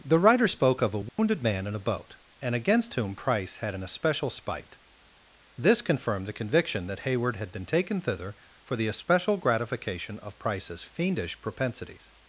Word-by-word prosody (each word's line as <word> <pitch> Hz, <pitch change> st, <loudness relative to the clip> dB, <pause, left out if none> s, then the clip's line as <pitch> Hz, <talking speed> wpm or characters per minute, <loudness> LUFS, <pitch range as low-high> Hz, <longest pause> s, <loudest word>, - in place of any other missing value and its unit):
The 160 Hz, -, +5 dB
writer 225 Hz, +6 st, +8 dB
spoke 130 Hz, -8 st, +3 dB
of 105 Hz, -3 st, +2 dB
a -, -, -1 dB
wounded 215 Hz, -, 0 dB
man 100 Hz, -4 st, 0 dB
in 105 Hz, +1 st, -4 dB
a 100 Hz, -, -8 dB
boat, -, -, -3 dB, 0.2 s
and 120 Hz, -1 st, -1 dB
against 225 Hz, -, +3 dB
whom 105 Hz, -6 st, -2 dB
Price 95 Hz, -1 st, -1 dB
had 105 Hz, -3 st, -4 dB
an 95 Hz, 0 st, -7 dB
especial 95 Hz, +2 st, 0 dB
spite. -, -, -7 dB, 0.8 s
This 230 Hz, +6 st, +6 dB
confirmed 125 Hz, -, -1 dB
the 105 Hz, +1 st, -8 dB
conviction 115 Hz, -, +2 dB
that 95 Hz, +1 st, -6 dB
Hayward 125 Hz, -2 st, 0 dB
had 105 Hz, -4 st, -8 dB
been 95 Hz, -2 st, -9 dB
taken 180 Hz, +5 st, +1 dB
thither 100 Hz, -, -5 dB, 0.3 s
for 125 Hz, -, -4 dB
the 110 Hz, -1 st, +1 dB
especial 180 Hz, -, +3 dB
gratification 115 Hz, -, -1 dB
of 105 Hz, -1 st, -13 dB
Price's 95 Hz, -6 st, -4 dB
fiendish 180 Hz, +1 st, -3 dB
propensities. 130 Hz, -4 st, -6 dB
120 Hz, 175 wpm, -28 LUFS, 105-170 Hz, 0.8 s, writer